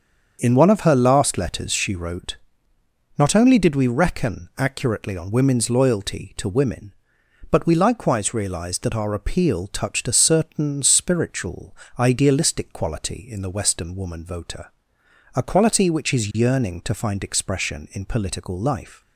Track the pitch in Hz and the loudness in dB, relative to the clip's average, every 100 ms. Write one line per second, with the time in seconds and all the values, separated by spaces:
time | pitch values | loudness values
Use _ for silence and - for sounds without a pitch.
0 | _ _ _ _ 120 123 175 214 170 135 | _ _ _ _ 2 6 6 6 4 4
1 | 123 139 - - 85 - 92 - - 90 | 6 4 2 -2 -6 -6 -6 -4 -4 -6
2 | 85 90 - - _ _ _ _ _ _ | -6 -8 -10 -14 _ _ _ _ _ _
3 | _ - 147 202 247 254 170 139 127 120 | _ 2 4 6 6 6 4 4 0 2
4 | 175 - 120 80 87 - 135 - 127 101 | 0 0 -4 -4 -14 -4 -4 -2 -2 -2
5 | - 92 90 117 139 123 107 120 135 104 | -6 -8 -2 2 4 2 2 2 4 2
6 | - - 98 - 101 104 135 80 101 _ | -4 -10 -12 -6 -2 0 0 -4 -14 _
7 | _ _ _ _ - - - 165 202 233 | _ _ _ _ -2 0 2 4 2 2
8 | - 120 98 117 98 87 87 - 127 110 | 0 0 -2 -4 -6 -6 -6 -4 -4 -2
9 | 107 104 - - 175 87 98 - 110 - | -4 -4 -2 0 0 0 -4 -6 -4 -4
10 | - - - 160 156 - 147 143 127 - | -2 2 4 2 0 -4 -4 0 0 0
11 | - 175 123 - 95 - - - - - | 0 -2 -2 -4 -8 -10 -16 -20 -16 0
12 | 123 123 139 139 - - - - 87 78 | 2 4 4 4 0 -2 -10 -6 -6 -6
13 | - - 113 107 95 95 95 - 85 92 | -10 -12 -12 -10 -8 -2 -2 -2 -6 -8
14 | 90 82 85 87 - 82 - _ _ _ | -8 -10 -10 -10 -10 -14 -14 _ _ _
15 | _ _ _ - - 180 220 - 185 156 | _ _ _ -6 0 2 4 4 2 0
16 | - 127 104 110 120 135 107 87 - 107 | 0 -2 -2 0 2 2 -2 -6 -6 -4
17 | 110 101 92 - - 95 - 76 76 101 | -4 -4 -4 -6 -4 -6 -6 -8 -12 -12
18 | 98 113 95 - - 90 123 113 - - | -6 -4 -4 -8 -10 -4 -4 -4 -10 -20
19 | _ | _